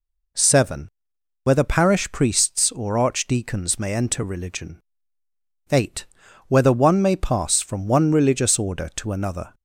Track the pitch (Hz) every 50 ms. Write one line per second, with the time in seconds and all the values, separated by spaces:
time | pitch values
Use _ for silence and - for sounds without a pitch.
0 | _ _ _ _ _ _ _ - - - - 139 123 - 78 71 76 - _ _
1 | _ _ _ _ _ _ _ _ _ 131 135 147 143 - - 160 165 185 202 185
2 | - - - - 143 117 - - - - _ - - - 233 151 110 101 104 117
3 | 123 127 - - - - 131 123 113 - - 101 87 85 - - 104 98 101 113
4 | 123 110 - - 110 95 95 87 92 90 - - 82 82 80 - _ _ _ _
5 | _ _ _ _ _ _ _ _ _ _ _ _ _ _ 147 135 107 - _ -
6 | - _ _ _ _ - - - _ _ 131 131 123 135 123 117 131 156 180 196
7 | 196 190 185 185 - - 123 101 90 - - - - - 104 98 98 104 120 147
8 | 160 156 156 156 143 135 131 - 127 113 - - 107 95 90 82 80 80 _ -
9 | - 107 98 98 101 98 87 87 82 - _ _